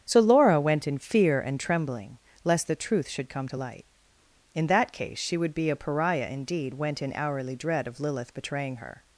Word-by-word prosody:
So 240 - +7
Laura 235 - +8
went 150 0 +1
in 140 -1 -2
fear 160 - +3
and 135 +1 -4
trembling 130 - -3 0.3
lest 170 -1 +2
the 160 - 0
truth 195 - -1
should 140 -2 -7
come 135 -1 -6
to 130 0 -9
light 130 -3 -9 0.7
in 160 0 -1
that 205 +6 +4
case, - - -8
she 175 - -2
would 170 -2 -2
be 160 -1 -1
a 150 - +1
pariah 160 +5 -1
indeed 135 0 -5
went 150 +1 -4
in 135 -1 -4
hourly 135 -2 -4
dread 155 -1 -2
of 120 - -14
Lilith 135 -4 -5
betraying 135 -1 -6
her. 115 - -15
145 Hz, 205 wpm, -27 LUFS, 130-165 Hz, 0.7 s, Laura